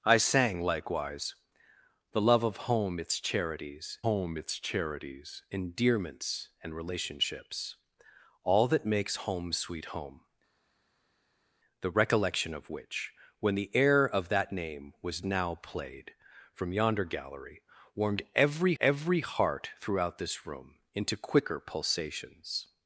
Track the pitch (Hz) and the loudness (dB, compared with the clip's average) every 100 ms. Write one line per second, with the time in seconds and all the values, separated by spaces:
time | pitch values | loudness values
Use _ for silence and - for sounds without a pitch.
0 | 110 113 - 135 123 87 87 80 - 82 | 8 6 6 4 4 2 0 0 -2 -4
1 | 71 73 - - _ _ _ _ _ _ | -4 -8 -10 -12 _ _ _ _ _ _
2 | _ 110 107 120 113 98 - 117 101 87 | _ 2 6 6 4 -2 0 0 2 -2
3 | 82 - - 107 82 78 73 73 - - | -4 -4 -2 -2 -2 -4 -8 -10 -14 -4
4 | 113 104 87 80 - - - 104 80 73 | 0 0 0 -4 -6 -8 -4 -2 -2 -6
5 | 69 67 - - _ 98 90 87 120 113 | -10 -12 -14 -18 _ -6 -6 0 2 2
6 | 85 - - - - _ 82 80 82 90 | -2 -6 -8 -8 -10 _ -10 -8 -6 -6
7 | - 73 - 76 - - - - _ _ | -6 -4 -4 -4 -10 -10 -10 -14 _ _
8 | - - - _ 90 98 123 156 107 104 | -20 -20 -20 _ 2 4 6 2 2 0
9 | 101 - - 92 87 85 - 85 - 85 | 0 -4 -2 -2 -2 -4 -4 -8 -6 -8
10 | 71 69 _ _ _ _ _ _ _ _ | -8 -14 _ _ _ _ _ _ _ _
11 | _ _ _ _ _ _ _ _ 92 95 | _ _ _ _ _ _ _ _ 0 2
12 | 110 113 95 - - 78 - 73 - - | 4 4 2 -2 -4 -8 -8 -10 -8 -10
13 | - _ - _ 107 101 101 123 139 143 | -10 _ -20 _ 0 2 0 4 6 6
14 | 135 101 85 101 95 95 82 73 71 _ | 4 0 2 0 0 -4 -6 -8 -12 _
15 | 90 82 95 98 87 82 - 82 69 67 | -6 -4 -2 0 0 -4 -8 -8 -8 -12
16 | - - - - - - 90 95 110 104 | -18 -20 -20 -20 -20 -6 -2 2 2 2
17 | 87 76 67 69 65 - _ - - 107 | -2 -4 -6 -12 -14 -18 _ -20 -14 -2
18 | 104 101 - - 147 151 185 160 131 143 | 0 0 0 4 4 4 0 4 4 2
19 | 156 180 - - 92 69 - - - 98 | 2 0 0 2 2 2 -10 -8 -2 0
20 | 87 - 87 - - 69 65 _ _ 101 | 0 -2 -8 -6 -8 -12 -14 _ _ -6
21 | 104 104 - 107 - 76 - 82 - - | -4 -6 2 2 2 -8 -6 -6 -2 -2
22 | 78 - - - - - - _ | -4 -8 -12 -18 -10 -10 -10 _